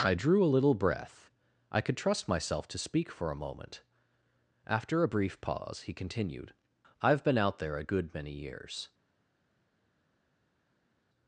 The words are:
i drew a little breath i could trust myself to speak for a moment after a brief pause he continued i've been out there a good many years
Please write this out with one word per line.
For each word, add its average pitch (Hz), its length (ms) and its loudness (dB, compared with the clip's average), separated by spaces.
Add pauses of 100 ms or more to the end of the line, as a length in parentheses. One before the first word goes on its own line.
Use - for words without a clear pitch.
i 95 120 4
drew 160 320 4
a - 20 4
little 135 280 6
breath 92 540 -2 (440)
i 110 80 4
could 127 160 -2
trust - 320 -2
myself 80 400 -2
to - 80 -10
speak - 340 -4
for 80 200 -4
a 71 40 -4
moment 71 460 -10 (840)
after 156 380 0
a 165 60 4
brief 98 340 0
pause - 420 -6
he - 120 -10
continued 90 580 -6 (480)
i've 135 220 4
been 135 160 2
out 101 180 2
there 76 220 -4
a 78 40 -6
good 85 320 -2
many 73 200 -8
years 71 560 -10 (2500)